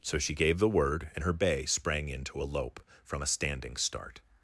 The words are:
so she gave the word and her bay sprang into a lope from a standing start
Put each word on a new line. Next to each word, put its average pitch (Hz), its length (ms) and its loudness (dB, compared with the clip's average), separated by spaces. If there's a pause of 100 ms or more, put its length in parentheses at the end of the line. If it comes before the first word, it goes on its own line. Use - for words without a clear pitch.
so - 160 -2
she 76 160 0
gave 80 260 4
the 107 100 6
word 78 440 2
and 73 100 -4
her 90 100 2
bay 80 320 2
sprang 76 440 -2
into 67 340 -6
a 71 40 -2
lope 69 360 -4 (240)
from 73 180 -6
a 69 40 -2
standing 64 500 -2
start - 440 -6 (220)